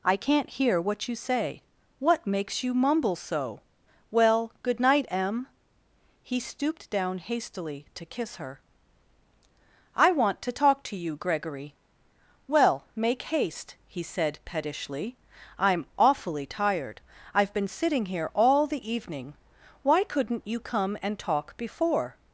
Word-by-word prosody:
"I 185 +1 +4
can't 290 +4 +2
hear 240 -10 +2
what 210 +6 -2
you 240 - -3
say. 250 +2 -2 0.4
What 330 +4 +3
makes 200 +4 -1
you 250 0 -1
mumble 280 +5 +3
so? - - -5 0.5
Well, 225 0 +4
good 245 -1 -1
night, 270 +2 +5
Em." 195 +7 -2 0.8
He 250 -1 -2
stooped 290 +5 -5
down 185 -2 -1
hastily 175 -9 -6
to 170 - -11
kiss 235 +6 -7
her. 135 0 -11 1.3
"I 360 - +7
want 235 - +2
to 245 - -4
talk 275 0 +4
to 205 - -7
you, 165 -5 -5
Gregory." 150 -4 -4 0.7
"Well, 275 - +5
make 230 +3 0
haste," 300 - -3
he 175 -2 -7
said 155 -3 -2
pettishly. 155 - -6 0.4
"I'm 180 -6 +3
awfully 175 - +4
tired. 200 - -2 0.3
I've 200 0 +3
been 205 -1 -1
sitting 265 - 0
here 175 -4 -4
all 270 +7 +6
the 260 -7 -5
evening. 150 - -6 0.5
Why 310 +8 +5
couldn't 240 -7 -2
you 230 +1 -3
come 205 -3 -2
and 205 +1 -3
talk 150 -3 -2
before?" 300 +7 -1
215 Hz, 140 wpm, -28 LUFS, 175-255 Hz, 1.3 s, I